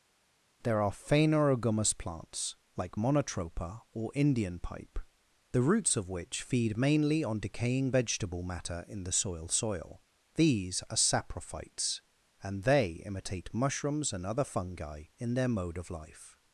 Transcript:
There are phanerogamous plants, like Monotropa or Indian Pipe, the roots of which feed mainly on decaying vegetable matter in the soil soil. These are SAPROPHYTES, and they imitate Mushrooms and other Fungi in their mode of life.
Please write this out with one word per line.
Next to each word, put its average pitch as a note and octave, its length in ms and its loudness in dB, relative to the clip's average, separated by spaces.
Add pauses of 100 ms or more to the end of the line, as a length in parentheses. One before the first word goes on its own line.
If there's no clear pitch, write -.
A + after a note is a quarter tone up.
(640)
There A2 180 4
are G2+ 100 4
phanerogamous C3+ 1080 4
plants, - 600 -8 (200)
like F#2 200 -6
Monotropa G#2 880 -2 (100)
or A2 220 -4
Indian A#2+ 440 2
Pipe, - 400 -8 (540)
the B2 80 4
roots F#3 360 2
of F#2 120 -4
which F2 320 -6
feed A2+ 380 0
mainly D3+ 440 2
on A2 160 -2
decaying B2 540 -2
vegetable G#2 520 0
matter F2 440 -6
in G#2 160 -10
the F2+ 100 -4
soil E2+ 360 -2
soil. - 520 -2 (340)
These A2 540 2
are A2 80 -4
SAPROPHYTES, - 1040 -2 (380)
and G2 220 -6
they G#2+ 420 4
imitate F#2+ 500 -6
Mushrooms C#3 580 -2
and F2+ 120 -6
other A2+ 200 0
Fungi E2 600 -6 (120)
in A#2+ 180 -2
their B2+ 140 2
mode F2+ 280 -2
of F2+ 140 -8
life. - 460 -12 (180)